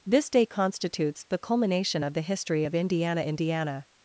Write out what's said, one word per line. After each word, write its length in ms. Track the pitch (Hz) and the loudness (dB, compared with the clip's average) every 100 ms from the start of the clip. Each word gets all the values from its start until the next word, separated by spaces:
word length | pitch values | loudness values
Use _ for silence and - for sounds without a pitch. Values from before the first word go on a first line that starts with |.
This 280 | - 254 294 | 4 2 4
day 160 | 254 226 | 2 2
constitutes 760 | - 190 - 180 - 151 - - | 2 0 0 -6 0 -2 -2 -6
the 80 | 180 | -6
culmination 680 | - 240 214 180 196 160 | 0 0 2 0 0 -2
of 100 | 143 | -2
the 80 | 156 | -2
history 420 | 160 196 - 156 | -2 -4 0 0
of 100 | 151 | 0
Indiana 500 | 170 180 175 170 170 | 0 0 0 0 0
Indiana. 640 | 151 156 160 160 151 135 139 _ | -2 -2 0 0 -2 -6 -12 _